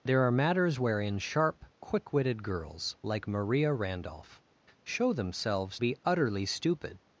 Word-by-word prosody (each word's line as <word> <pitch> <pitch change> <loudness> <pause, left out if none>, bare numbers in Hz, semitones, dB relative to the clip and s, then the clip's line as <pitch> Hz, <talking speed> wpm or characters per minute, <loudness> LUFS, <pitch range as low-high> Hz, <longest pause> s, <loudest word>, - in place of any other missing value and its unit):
There 130 -1 +5
are 125 - +4
matters 165 +3 +3
wherein 105 -4 0
sharp, 155 +10 +1 0.2
quick 215 -3 -3
witted 130 -6 +1
girls 85 -6 -5
like 105 0 -3
Maria 110 +9 +2
Randolph 95 - -6 0.4
show 245 +1 +1
themselves 95 - -2
be 120 +1 +1
utterly 135 - +2
stupid. 165 - -1
120 Hz, 135 wpm, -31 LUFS, 100-150 Hz, 0.4 s, There